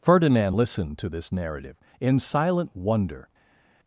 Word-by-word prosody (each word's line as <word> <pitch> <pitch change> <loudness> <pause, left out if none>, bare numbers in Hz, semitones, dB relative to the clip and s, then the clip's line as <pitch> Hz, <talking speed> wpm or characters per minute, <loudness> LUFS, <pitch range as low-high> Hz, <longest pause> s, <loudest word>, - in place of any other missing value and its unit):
Ferdinand 135 - +5
listened 100 -9 -1
to - - -5
this 80 +3 -9
narrative 75 -7 -6 0.2
in 130 +1 +3
silent 175 +5 0
wonder! 95 -8 -2
105 Hz, 125 wpm, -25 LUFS, 80-135 Hz, 0.2 s, Ferdinand